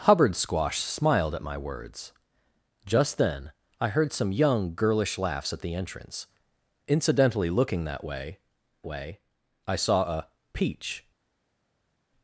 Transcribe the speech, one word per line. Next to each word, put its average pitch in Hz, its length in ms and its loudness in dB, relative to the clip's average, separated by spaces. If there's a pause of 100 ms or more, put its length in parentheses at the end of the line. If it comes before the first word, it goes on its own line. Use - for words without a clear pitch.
Hubbard 170 300 8
Squash - 440 -2
smiled 95 560 0
at - 80 -8
my 71 160 -6
words. 62 520 -10 (760)
Just 131 320 2
then 71 320 0 (280)
I 117 100 0
heard 147 220 0
some 101 200 -2
young 107 420 2
girlish 107 460 0
laughs 80 340 -2
at - 80 -10
the 85 140 -4
entrance, - 500 -10 (600)
incidentally 131 640 2
looking 92 360 0
that 73 180 -6
way 73 340 -8 (480)
way, 76 320 -10 (500)
I 95 80 -2
saw 95 260 2
a 80 240 -4 (240)
"peach." - 540 -6 (1200)